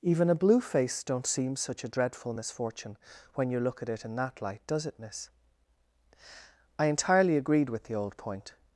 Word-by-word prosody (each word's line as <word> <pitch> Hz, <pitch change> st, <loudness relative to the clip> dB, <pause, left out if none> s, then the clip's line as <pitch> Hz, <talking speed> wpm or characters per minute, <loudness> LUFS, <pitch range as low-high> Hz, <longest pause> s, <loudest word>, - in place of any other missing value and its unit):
Even 175 Hz, 0 st, +4 dB
a -, -, +6 dB
blue 210 Hz, +9 st, +6 dB
face 125 Hz, -, 0 dB
don't 130 Hz, -3 st, -3 dB
seem 130 Hz, 0 st, 0 dB
such 135 Hz, -1 st, -4 dB
a 125 Hz, -, -7 dB
dreadful 125 Hz, 0 st, -2 dB
misfortune, 115 Hz, -1 st, -7 dB, 0.4 s
when 130 Hz, -3 st, -1 dB
you 125 Hz, -, -1 dB
look 125 Hz, +1 st, -2 dB
at 120 Hz, -, -9 dB
it 110 Hz, -1 st, -5 dB
in 110 Hz, 0 st, -9 dB
that 130 Hz, -2 st, -4 dB
light 100 Hz, +1 st, -6 dB
does 155 Hz, 0 st, -2 dB
it, 150 Hz, -, -9 dB
Miss?" 110 Hz, -2 st, -11 dB, 1.5 s
I 150 Hz, -, +3 dB
entirely 165 Hz, +3 st, +5 dB
agreed 145 Hz, -1 st, +3 dB
with 115 Hz, -1 st, -6 dB
the 115 Hz, -, -7 dB
old 100 Hz, -2 st, -5 dB
point. 100 Hz, -2 st, -10 dB
125 Hz, 190 wpm, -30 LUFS, 115-150 Hz, 1.5 s, a